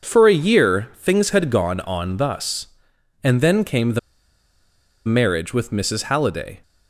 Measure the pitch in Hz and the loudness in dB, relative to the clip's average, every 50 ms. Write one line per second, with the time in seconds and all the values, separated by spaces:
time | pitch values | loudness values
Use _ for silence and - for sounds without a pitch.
0 | - - - 233 220 220 202 151 147 202 233 202 127 98 90 98 113 - - - | -14 2 4 6 6 6 4 4 2 2 4 4 4 4 2 -2 -4 -8 -16 -6
1 | - - 185 202 202 - - 202 175 139 113 104 87 87 92 92 - 95 92 87 | -2 0 0 0 0 2 0 0 0 0 0 0 0 0 -4 -6 -6 -6 -6 -4
2 | 87 92 92 95 139 139 98 - - - - - - _ _ _ _ _ _ _ | -4 -4 -4 -4 -4 -4 -4 -6 -8 -8 -8 -10 -12 _ _ _ _ _ _ _
3 | _ _ _ _ - 135 123 123 139 165 185 214 202 - - 123 113 120 110 117 | _ _ _ _ 0 0 2 2 2 2 2 2 0 0 -2 0 0 0 -2 -4
4 | _ _ _ _ _ _ _ _ _ _ _ _ _ _ _ _ _ _ _ _ | _ _ _ _ _ _ _ _ _ _ _ _ _ _ _ _ _ _ _ _
5 | _ 110 113 123 120 101 87 82 82 - - 123 110 - 110 101 95 - 110 104 | _ 0 0 2 2 2 0 -2 -4 -4 -4 -6 -4 -4 -4 -4 -4 -4 -6 -6
6 | - - 135 151 147 107 80 - - - - - _ _ _ _ _ | -4 -4 -2 -2 -2 -2 -4 -4 -10 -12 -16 -20 _ _ _ _ _